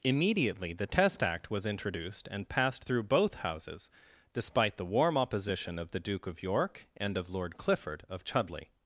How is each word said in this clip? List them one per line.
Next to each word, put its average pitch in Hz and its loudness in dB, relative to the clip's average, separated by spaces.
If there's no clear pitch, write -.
Immediately 131 2
the 101 -4
Test - 4
Act 85 0
was 104 0
introduced 95 -4
and 101 -6
passed 131 0
through 123 0
both 156 2
houses 82 -6
despite 110 2
the 95 -2
warm 139 4
opposition 101 0
of 85 -6
the 92 -4
Duke 98 -4
of 87 -8
York 113 -2
and 101 -2
of 90 -4
Lord 90 -4
Clifford - -2
of 92 -8
Chudleigh. - -2